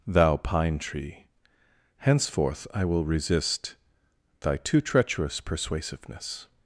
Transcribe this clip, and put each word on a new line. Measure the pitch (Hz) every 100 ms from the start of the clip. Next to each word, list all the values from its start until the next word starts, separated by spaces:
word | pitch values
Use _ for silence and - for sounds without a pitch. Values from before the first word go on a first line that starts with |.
| -
Thou | 85 80 73
pine | - 85 80 76
tree! | - 73 71 - _ _ _ _ _ _ _ _
henceforth | 135 143 - - 71 73 -
I | 104
will | 92 85
resist | 78 80 - 85 - - - - _ _ _ _ _ _
thy | 80 71
too | - 151
treacherous | - 135 120 - 76 -
persuasiveness. | - 80 - 78 - - - - - - - _